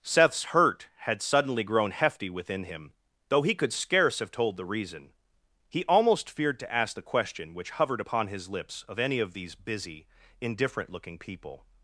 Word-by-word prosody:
Seth's - - +5
hurt - - +4
had - - -2
suddenly 135 -5 +2
grown 105 -1 +1
hefty 145 -7 0
within 90 +1 -7
him, 80 -5 -13 0.4
though 140 +1 +4
he 205 +7 +3
could - - -1
scarce 185 +1 +3
have - - -6
told 115 -5 -1
the 90 - -8
reason. 90 -8 -7 0.6
He 170 +3 -3
almost 210 +5 +5
feared 145 -4 -2
to - - -10
ask 115 -2 0
the - - -11
question 80 - -3
which 90 0 -10
hovered - - 0
upon 110 -3 -2
his 95 -2 -10
lips 100 - -8
of - - -13
any 130 +2 +1
of 110 -6 -2
these 90 -3 -10
busy, 95 -4 -8 0.3
indifferent 120 0 -3
looking 85 -1 -12
people. 95 -1 -14
105 Hz, 185 wpm, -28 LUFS, 90-130 Hz, 0.6 s, Seth's